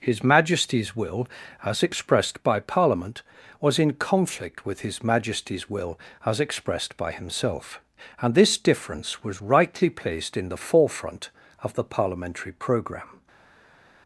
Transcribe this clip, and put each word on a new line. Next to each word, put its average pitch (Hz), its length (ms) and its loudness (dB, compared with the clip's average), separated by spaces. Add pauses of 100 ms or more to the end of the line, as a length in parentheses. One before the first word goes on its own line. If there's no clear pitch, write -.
His 117 220 0
majesty's 147 720 2
will 107 320 -4 (360)
as 104 200 0
expressed - 580 0
by 110 180 2
Parliament 113 640 0 (380)
was 147 200 2
in 151 160 4
conflict - 720 -2
with 98 140 -6
his - 240 -8
majesty's 113 680 0
will 90 300 -6 (260)
as 110 140 0
expressed - 560 -4
by 82 160 -4
himself, 87 720 -6 (400)
and 117 120 2
this 202 240 6
difference - 680 -2
was 98 180 -6
rightly 160 480 4
placed - 480 -6
in 92 120 -6
the 90 140 -8
forefront - 680 2 (320)
of 107 100 -6
the - 100 -4
Parliamentary 90 680 -4
programme. - 720 -4 (840)